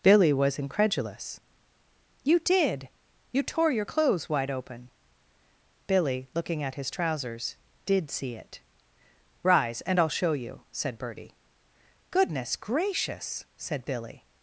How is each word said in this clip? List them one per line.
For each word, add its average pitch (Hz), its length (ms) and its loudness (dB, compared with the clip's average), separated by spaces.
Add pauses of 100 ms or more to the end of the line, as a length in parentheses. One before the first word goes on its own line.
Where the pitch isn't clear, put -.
Billy 190 300 8
was 139 240 2
incredulous. 135 800 -2 (840)
"You 320 160 4
did. 262 500 0 (420)
You 269 120 0
tore 320 280 2
your 214 140 0
clothes 240 460 0
wide 135 220 0
open." 127 400 -8 (960)
Billy, 139 480 0
looking 160 280 -2
at 135 140 -4
his 139 140 -6
trousers, 147 680 -4 (280)
did 190 260 0
see 123 240 -6
it. - 260 -16 (840)
"Rise, 135 400 2
and 180 160 2
I'll 160 100 4
show 165 240 0
you," 120 380 -6
said 120 280 -6
Bertie. 107 360 -10 (760)
"Goodness 170 460 0
gracious!" 277 880 -4 (120)
said - 280 -8
Billy. 123 400 -8 (180)